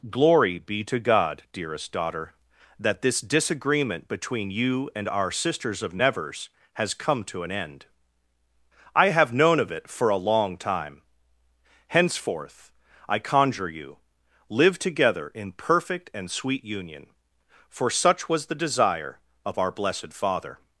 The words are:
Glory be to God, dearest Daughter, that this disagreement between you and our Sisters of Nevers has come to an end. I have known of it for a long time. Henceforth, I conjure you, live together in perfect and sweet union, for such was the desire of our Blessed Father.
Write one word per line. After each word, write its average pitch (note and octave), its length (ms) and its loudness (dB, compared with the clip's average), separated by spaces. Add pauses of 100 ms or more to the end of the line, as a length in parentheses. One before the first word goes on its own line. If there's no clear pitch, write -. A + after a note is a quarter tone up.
Glory B2+ 480 6
be G#2 280 -8
to B2+ 140 -4
God, G2+ 440 2 (100)
dearest D#2+ 380 -8
Daughter, D#2+ 420 -6 (460)
that G#2 240 -2
this B2+ 180 2
disagreement C#3 880 -2
between G#2 420 -6
you B2+ 460 -2
and G#2 120 -6
our G2 220 -2
Sisters A#2 540 -4
of F2+ 100 -6
Nevers F#2+ 560 -2 (240)
has G#2+ 220 -4
come C3 300 -2
to F2+ 180 -8
an E2+ 80 -8
end. D#2 340 -10 (1080)
I F#3 140 6
have D#3 220 4
known D#3 280 4
of G#2+ 120 -2
it - 160 -10
for - 220 0
a G2+ 80 2
long G2 400 0
time. D#2 460 -6 (880)
Henceforth, G#2+ 840 0 (360)
I G#2 120 0
conjure A#2+ 500 2
you, D2 280 -14 (520)
live D#3 300 4
together A#2 560 0
in G2+ 160 -10
perfect F3 640 -2
and F#2+ 160 -8
sweet C3 340 -4
union, F2 400 -10 (640)
for B2 220 -2
such - 360 2
was D#3+ 200 -2
the E3 80 -4
desire A2 640 0 (260)
of G2+ 140 -4
our F#2 120 0
Blessed F#2 420 -6
Father. E2+ 480 -4 (200)